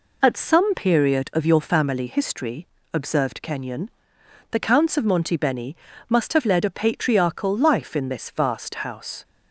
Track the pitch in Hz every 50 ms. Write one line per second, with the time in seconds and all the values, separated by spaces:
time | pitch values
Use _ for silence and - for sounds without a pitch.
0 | _ _ _ _ - 254 - - - - 320 339 392 427 381 - - 190 170 156
1 | 143 139 135 135 135 - - 160 147 160 165 156 - - - 156 147 139 131 127
2 | 127 123 - 285 285 - - - 135 113 120 143 175 _ _ _ _ _ - 151
3 | 131 - - 151 135 127 - - - - 151 135 131 127 123 127 180 233 _ _
4 | _ _ _ _ _ - - - _ _ - 226 - - 233 277 330 320 - 302
5 | 226 214 185 170 165 - 175 156 - 139 131 123 120 131 165 _ - - - -
6 | - _ 233 240 - - - 320 - 220 185 175 175 196 _ - 214 226 - _
7 | - - 233 196 180 170 - - - 196 202 214 277 320 262 160 - - - 151
8 | 131 131 131 113 - - _ - 147 127 117 - - - - - - 131 110 98
9 | - - - - - _ _ _ _ _